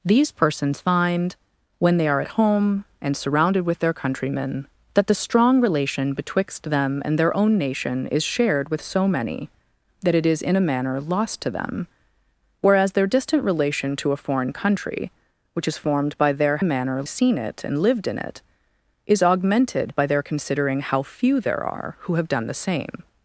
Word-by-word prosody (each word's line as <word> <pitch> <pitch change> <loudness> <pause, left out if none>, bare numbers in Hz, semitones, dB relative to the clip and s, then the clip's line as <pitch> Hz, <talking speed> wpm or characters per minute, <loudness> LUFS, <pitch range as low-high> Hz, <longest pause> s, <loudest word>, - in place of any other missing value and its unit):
These 240 +11 +4
persons 145 -3 0
find, 175 0 +1 0.4
when 175 0 +4
they 160 -2 +2
are 140 -1 +2
at - - -7
home, 205 -2 +3
and 140 0 -2
surrounded 165 +7 +1
with 170 0 -1
their 165 0 +1
countrymen, 135 0 -4 0.3
that 200 0 +5
the 210 - +4
strong 240 +5 +4
relation 140 - 0
betwixt 155 +3 -4
them 140 -1 0
and 155 +1 0
their 165 +1 +3
own 210 +1 +4
nation 130 -3 -3
is 150 +1 0
shared 155 - +1
with 155 -1 -3
so 190 0 0
many, 140 -12 -3 0.5
that 175 -2 +2
it 165 -1 +2
is 160 -2 +2
in 180 - +1
a 195 - +3
manner 130 -5 -1
lost 180 +9 -2
to - - -3
them; - - -6 0.7
whereas 195 -1 +5
their 195 -1 +3
distant 265 +6 +1
relation 145 - 0
to 140 0 0
a 140 - -6
foreign 130 -2 -2
country, 200 -1 -2 0.4
which 170 -2 -4
is 160 - -2
formed 145 0 -1
by 150 -1 +4
their 145 +1 +1
manner 130 -5 -1
seen 250 - +1
it - - -7
and 145 +3 -3
lived 230 -2 +2
in - - -4
it, - - -9 0.7
is 210 -2 +3
augmented 195 - +2
by 145 -1 +3
their 145 0 +1
considering 140 -2 -2
how 135 -1 -1
few 255 - 0
there - - -2
are - - -7
who 180 - -4
have 165 -1 -1
done 115 -6 -1
the - - -6
same. - - -4
160 Hz, 185 wpm, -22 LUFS, 140-195 Hz, 0.7 s, that